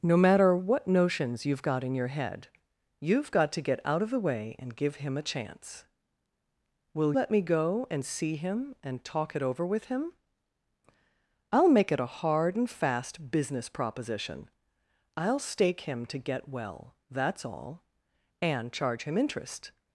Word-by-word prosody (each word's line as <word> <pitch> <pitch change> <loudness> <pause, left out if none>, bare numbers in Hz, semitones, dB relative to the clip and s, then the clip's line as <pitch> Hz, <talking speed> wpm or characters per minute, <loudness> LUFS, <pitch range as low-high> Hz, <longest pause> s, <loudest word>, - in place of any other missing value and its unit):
No 170 0 +6
matter 185 0 +8
what 200 +10 +1
notions 170 -10 +2
you've 140 -1 0
got 130 -4 -1
in 130 0 -3
your 125 -1 -1
head, 140 -1 -6 0.5
you've 220 - +1
got 155 -1 +3
to 165 - -3
get 135 -3 0
out 150 +3 +1
of 215 - 0
the 265 - 0
way 110 - -2
and 125 -3 -11
give 145 +4 -1
him 140 -2 -5
a 145 - -3
chance. 140 -6 -7 1.1
Will 155 -1 +2
let 135 +6 +1
me 210 -1 +5
go 175 +7 +1
and 145 -5 -3
see 160 +3 -3
him 210 - -4
and 130 -2 -8
talk 155 -2 -4
it 150 - -2
over 130 +6 -1
with 215 +4 -2
him? 290 +7 -4 1.4
I'll 370 - +8
make 205 - +7
it 145 - +2
a 125 - 0
hard 160 - 0
and 240 +1 +1
fast 135 - -3
business 135 -5 -1
proposition. 115 -1 -6 0.7
I'll 235 - +1
stake 185 -9 +1
him 120 -5 -6
to 140 - -7
get 135 +2 -5
well, 115 -9 -10 0.2
that's - - -2
all, - - -11 0.6
and 135 -8 -1
charge 120 -4 -2
him 155 +7 -2
interest." 300 +9 -3
155 Hz, 170 wpm, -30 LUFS, 130-185 Hz, 1.4 s, matter